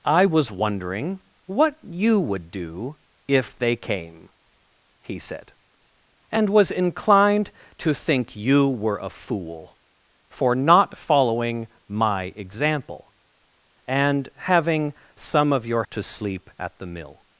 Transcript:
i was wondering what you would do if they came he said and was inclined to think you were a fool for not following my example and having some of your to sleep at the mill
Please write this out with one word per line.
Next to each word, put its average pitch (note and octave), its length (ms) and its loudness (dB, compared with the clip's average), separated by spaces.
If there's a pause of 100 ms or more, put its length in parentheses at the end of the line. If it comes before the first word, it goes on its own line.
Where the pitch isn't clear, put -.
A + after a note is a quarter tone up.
i E3 220 4
was D#3+ 260 2
wondering G#2 680 -4 (260)
what B3+ 380 0
you G3+ 360 0
would G2 300 -4
do F#2 480 -8 (300)
if C3+ 300 0
they A#2+ 180 0
came E2+ 560 -8 (720)
he F#2+ 160 -10
said - 340 -12 (760)
and A3 180 0
was G3+ 220 4
inclined G3 800 2 (260)
to D#3 160 0
think C3 420 -2
you C#3 320 2
were A2 300 -2
a F#2 140 -8
fool E2 680 -8 (500)
for B2 280 0
not E3 420 4
following A#2 680 0 (200)
my G2+ 480 -2
example A2 800 -6 (720)
and C#3 520 0
having D#3 580 0 (200)
some D3 380 0
of A#2 140 -2
your A#2 220 0
to G2+ 140 -8
sleep - 560 -8
at F2+ 180 -10
the F#2 100 -12
mill E2 380 -14 (140)